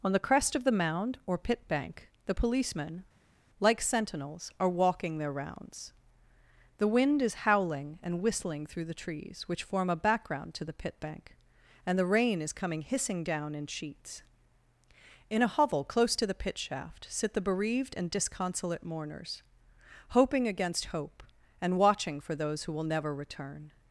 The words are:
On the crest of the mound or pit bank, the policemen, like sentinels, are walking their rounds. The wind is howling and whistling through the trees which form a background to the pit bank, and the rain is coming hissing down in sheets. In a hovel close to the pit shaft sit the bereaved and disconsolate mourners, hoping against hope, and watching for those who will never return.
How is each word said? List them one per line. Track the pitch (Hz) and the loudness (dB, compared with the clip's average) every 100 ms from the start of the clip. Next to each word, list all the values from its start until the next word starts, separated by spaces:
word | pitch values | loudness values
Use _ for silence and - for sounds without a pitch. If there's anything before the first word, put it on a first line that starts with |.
On | 190 | 4
the | 190 | 2
crest | - 277 - | 4 4 4
of | 277 | 0
the | 254 | 2
mound | 208 165 165 226 254 - | 2 0 -2 -4 -6 -4
or | 180 | -4
pit | - 240 - | -2 -4 -2
bank, | 151 - - - _ | -4 -4 -14 -20 _
the | - | -4
policemen, | 190 233 254 247 165 151 170 - _ _ _ _ _ | 0 2 2 0 -4 -6 -10 -14 _ _ _ _ _
like | 202 226 | 4 4
sentinels, | - 233 214 156 139 165 - _ | 0 0 0 -4 -6 -10 -14 _
are | 185 | 0
walking | 175 180 180 175 156 | 4 2 2 -4 -4
their | 147 | -4
rounds. | 139 143 - - - - - _ _ _ _ _ - - - | -4 -8 -10 -14 -14 -16 -18 _ _ _ _ _ -20 -20 0
The | 208 | 2
wind | 233 277 294 | 4 6 4
is | 247 - 220 | 2 2 4
howling | 208 180 143 143 160 | 4 4 -2 -6 -8
and | 175 175 | -4 0
whistling | 214 - 180 151 151 | 0 0 -4 -4 -6
through | - 165 | -6 -8
the | 165 | -8
trees | - 151 - - - | -8 -8 -10 -12 -6
which | 175 | -6
form | - 190 185 | -2 0 0
a | 170 | 2
background | 208 226 - 143 165 - | 2 2 0 -6 -6 -8
to | 160 | -10
the | |
pit | - - - | -6 -8 -8
bank, | 156 156 - - _ _ _ - - | -10 -10 -16 -20 _ _ _ -10 0
and | 185 | 2
the | 180 | 4
rain | 214 247 180 | 4 4 0
is | 151 | -4
coming | - 175 160 | -4 -4 -4
hissing | 147 254 - 180 | -2 -2 -2 -2
down | 165 156 151 | -2 -2 -2
in | 147 147 | -6 -8
sheets. | - 151 - - - - _ _ _ _ _ _ - - - _ | -8 -10 -12 -16 -16 -18 _ _ _ _ _ _ -20 -20 -20 _
In | 220 | 2
a | 233 | 2
hovel | - 294 147 | 4 4 4
close | 139 233 233 - | 0 2 4 2
to | 143 | 0
the | |
pit | - 196 - | -2 -4 -4
shaft | - 135 165 - - | -6 -6 -8 -14 -10
sit | - 214 | -4 -2
the | 208 | 0
bereaved | 190 185 208 247 262 - | 0 2 2 0 -2 -4
and | 175 | -2
disconsolate | 202 - - 185 180 180 170 | -2 -2 -2 -4 -2 -4 -4
mourners, | 170 160 151 151 170 - _ _ - _ - - - | -4 -6 -6 -10 -10 -12 _ _ -20 _ -20 -20 2
hoping | 240 262 277 240 | 6 6 4 0
against | 190 180 170 - | 0 -2 -2 -4
hope, | 165 143 - - _ - _ | -6 -6 -12 -20 _ -20 _
and | 180 180 | 0 6
watching | 202 202 - 147 | 6 6 -2 -6
for | - | -6
those | 151 151 151 | -2 -2 -2
who | - | -4
will | 156 | -2
never | 160 160 151 | 0 0 0
return. | 143 147 - 139 147 151 - _ | -4 -8 -10 -10 -12 -16 -20 _